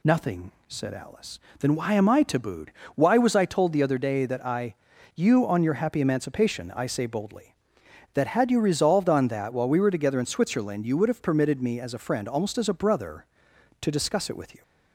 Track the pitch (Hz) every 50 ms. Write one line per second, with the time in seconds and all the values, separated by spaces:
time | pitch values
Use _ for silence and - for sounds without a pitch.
0 | _ 156 165 165 - 127 95 87 90 98 _ _ _ _ - - 107 104 98 98
1 | - - - - - - - - _ - - _ - 139 151 165 160 185 214 202
2 | 196 208 240 302 302 - - 127 117 107 90 80 78 - _ - - - - -
3 | 151 170 220 247 240 220 - 202 185 - - - 185 170 156 147 139 135 135 127
4 | 135 139 135 135 131 123 127 127 - 127 120 120 120 117 - _ _ _ _ -
5 | - - _ - 165 214 247 254 - - 180 175 170 160 147 - 160 156 - 156
6 | 139 135 131 131 - 139 - - 214 208 - - 85 87 101 120 127 127 - -
7 | 123 113 117 110 104 104 - 95 - _ _ _ _ _ _ _ _ _ - -
8 | - _ _ 139 135 - - 220 262 240 247 240 214 202 170 139 156 151 180 202
9 | 185 175 156 143 131 120 117 107 101 113 123 123 120 127 147 180 202 208 185 160
10 | 143 139 135 127 123 - - - 233 - - 120 104 104 101 104 107 117 135 160
11 | 208 226 233 - - 185 160 151 151 147 143 131 127 120 117 120 127 120 117 113
12 | - - 160 113 101 117 131 151 190 202 - 247 220 208 190 - 196 214 214 143
13 | 101 80 76 76 _ _ _ _ _ _ _ _ _ _ _ _ - 156 151 147
14 | - - - 190 - - - - - - - - _ _ _ _ _ _